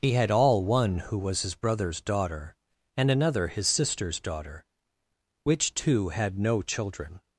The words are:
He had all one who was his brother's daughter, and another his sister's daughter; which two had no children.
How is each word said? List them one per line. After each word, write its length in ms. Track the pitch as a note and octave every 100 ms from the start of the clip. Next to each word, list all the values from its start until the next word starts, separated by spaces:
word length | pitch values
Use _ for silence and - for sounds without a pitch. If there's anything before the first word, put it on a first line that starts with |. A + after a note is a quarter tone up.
He 120 | C3+
had 180 | B2 G#2+
all 320 | G#2+ C3+ G#2+
one 320 | F#2 B2 A2+ F2
who 200 | - G#2+
was 240 | F#2+ F#2+
his 100 | F#2+
brother's 480 | - A2+ A2 F2+ D#2+
daughter, 540 | - G2+ F2+ D#2 D2+ _ _ _ _ -
and 140 | C3+
another 360 | C3+ D#3+ B2 F2
his 200 | - G2
sister's 520 | - D3+ - F2+ E2
daughter; 460 | - D#2 D2+ D2+ _ _ _ _ _ _ _ _
which 300 | C#3+ D3+ -
two 340 | - - A#2+ F#2
had 300 | F2+ G#2 F#2+
no 240 | G#2+ A2+
children. 580 | - - G2+ - D#2 F#2 _